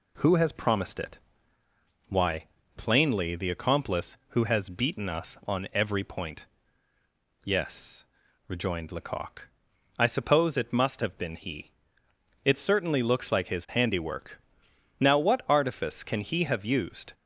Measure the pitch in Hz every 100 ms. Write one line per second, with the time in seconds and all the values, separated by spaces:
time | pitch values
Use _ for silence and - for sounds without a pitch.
0 | _ - 151 175 165 - - 104 92 -
1 | - - _ _ _ _ _ _ _ _
2 | _ 95 90 80 - _ _ - - 117
3 | 156 107 85 85 92 87 - 143 135 87
4 | - - _ 123 113 113 92 90 135 170
5 | 101 82 - - - 95 95 101 104 101
6 | 98 - 85 - - _ _ _ _ _
7 | _ _ _ _ 101 95 - - - -
8 | _ _ _ _ - 90 95 85 80 85
9 | - - - - - _ _ _ _ -
10 | 117 - - 151 170 139 117 120 135 -
11 | 104 - 85 82 87 76 - _ _ _
12 | _ _ _ _ 139 135 - 202 170 143
13 | 117 123 - 101 90 90 - 120 120 92
14 | 80 69 - - _ _ _ _ _ _
15 | 139 147 160 240 - 147 131 - 78 -
16 | - 110 104 165 151 117 104 131 85 -
17 | - -